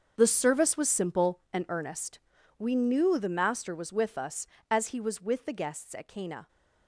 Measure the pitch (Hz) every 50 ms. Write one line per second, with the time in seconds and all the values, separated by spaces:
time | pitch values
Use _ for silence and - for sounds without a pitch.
0 | _ _ _ - 233 226 - - - 247 269 262 320 - - - 294 - - -
1 | 185 180 - 185 175 180 180 _ _ _ - 180 175 - 175 170 151 135 170 -
2 | - - - - _ _ _ _ _ _ _ _ 214 240 254 254 247 240 247 277
3 | 330 381 359 262 202 190 175 175 180 208 247 - - - 175 160 170 - 185 214
4 | 226 214 - 147 131 151 - - - _ - - _ _ 220 220 214 - - 240
5 | 214 220 214 - 180 208 247 254 _ - 247 190 165 147 151 - - - - -
6 | - - - 208 190 170 151 123 - _ _ _ _ _ _ _ _